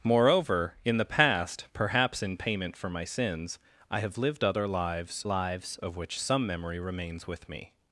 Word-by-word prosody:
Moreover 120 - +5
in 115 -1 +3
the 110 - +2
past, 140 - +4
perhaps 125 -2 +2
in 95 -3 -3
payment 95 -2 -3
for 100 - -7
my 85 -1 -5
sins, 85 -5 -3 0.3
I 105 - 0
have 110 -1 -4
lived 145 +4 0
other 100 +1 +2
lives 85 -2 -3
lives 90 -2 -3
of 90 -2 -8
which 85 -1 -5
some 130 -1 +2
memory 85 -3 -5
remains 90 -2 -7
with - - -9
me. - - -12
95 Hz, 175 wpm, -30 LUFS, 85-115 Hz, 0.3 s, Moreover